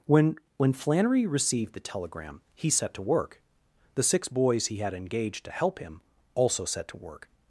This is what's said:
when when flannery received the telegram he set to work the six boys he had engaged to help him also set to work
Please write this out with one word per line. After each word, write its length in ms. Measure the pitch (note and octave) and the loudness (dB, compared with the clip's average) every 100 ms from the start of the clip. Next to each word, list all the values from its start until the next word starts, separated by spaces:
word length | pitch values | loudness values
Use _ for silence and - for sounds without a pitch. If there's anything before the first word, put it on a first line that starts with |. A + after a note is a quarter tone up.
when 300 | - D#3 D#3 - _ - | 6 6 6 2 _ 2
when 160 | C3+ | 2
flannery 520 | C3 - D#3+ A3+ C4 | 2 0 2 4 2
received 480 | G#3+ C#3+ - B2 A2 | 2 0 0 0 -2
the 60 | - | -8
telegram 640 | - G2 E2+ E2 D2+ C#2+ _ | -8 -8 -8 -8 -10 -14 _
he 160 | _ D#3+ | _ 0
set 240 | - A2 | 0 -2
to 80 | - | -6
work 400 | G2 D#3+ - - _ _ _ _ _ | -2 0 -2 -12 _ _ _ _ _
the 80 | - | -2
six 240 | B2 F#3 - | 0 0 0
boys 400 | B2+ C3 A#2 - | 2 2 2 -2
he 100 | G#2 | -4
had 160 | G#2 | -4
engaged 500 | F#2 F#2 A2+ A2 G2+ | -4 -6 -4 -4 -6
to 60 | - | -10
help 280 | - F3+ - | -2 -2 -2
him 220 | E2 D#2+ _ _ _ | -14 -16 _ _ _
also 300 | - B2 - | 0 2 2
set 220 | F2+ F2+ - | -4 -6 -8
to 80 | - | -12
work 340 | E2+ D#2 - _ _ | -14 -16 -20 _ _